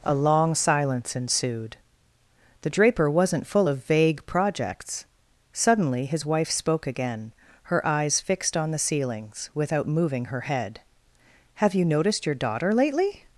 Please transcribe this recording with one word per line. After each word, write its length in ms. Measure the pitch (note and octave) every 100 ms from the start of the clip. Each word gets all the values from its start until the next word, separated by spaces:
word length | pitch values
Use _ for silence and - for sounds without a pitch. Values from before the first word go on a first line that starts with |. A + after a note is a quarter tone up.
A 120 | -
long 400 | C#3+ D3+ D#3 D#3+
silence 600 | D#3+ - D3 C#3+ B2+ -
ensued. 640 | B2+ B2 - B2+ A#2 A2 - _ _ _ _ _ _ _ _
The 60 | D#3
draper 400 | F3 G#3 G#3 D3+
wasn't 380 | D#3 F#3 D#3+ -
full 220 | G3+ F3
of 180 | C#3
vague 400 | - D#3 D#3+ D3 -
projects. 800 | F3 G3+ F3 G#2+ - - - - _ _ _ _
Suddenly 520 | - - A3+ D#3 B2
his 200 | C3+ D#3+
wife 260 | D3 D#3+ D#3+
spoke 360 | - - D#3+ C#3+
again, 460 | B2 B2+ A2 A2 _ - -
her 220 | - F3
eyes 360 | - D3+ D3+ -
fixed 360 | - F#3+ - E3+
on 140 | D#3
the 80 | D#3
ceilings, 720 | - D3+ B2+ A2 G#2+ - -
without 320 | D3 D3 D3+ C#3
moving 400 | D#3 E3+ C3 A#2+
her 140 | B2+
head: 400 | C3 C3+ G2+ A2+ _ _ _ _ _ _ _
"Have 200 | - G#3
you 100 | G3
noticed 400 | E3+ D3+ F3+ G#3+
your 100 | -
daughter 380 | C#3 A#2+ A2 F3+
lately?" 520 | A3 D4 C#4 G4 G4+ _